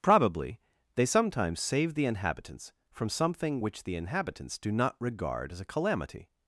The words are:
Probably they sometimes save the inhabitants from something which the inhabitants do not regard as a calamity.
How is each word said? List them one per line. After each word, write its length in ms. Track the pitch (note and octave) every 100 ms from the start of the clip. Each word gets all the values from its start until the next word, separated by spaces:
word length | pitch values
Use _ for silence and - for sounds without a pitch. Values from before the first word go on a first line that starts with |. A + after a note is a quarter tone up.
Probably 580 | - G#3 A2+ E2 C2 A2+ _ _ _
they 100 | -
sometimes 540 | B2+ A3 A3+ C3 F2 E2
save 340 | - C3+ E3
the 120 | D3+
inhabitants 680 | C3+ G#2+ F#2+ - - C2 - _ _
from 200 | - A2
something 520 | - E3 F3 D#3 C#3
which 240 | G#2+ -
the 120 | -
inhabitants 640 | E2+ F2 E3+ F3 - C2 -
do 140 | G#2+
not 240 | G#2+ B2+ -
regard 520 | A#2+ A2 D#2 A#1+ C#2
as 100 | E2+
a 40 |
calamity. 640 | F#2+ D3+ G3 C#3 D2 - - _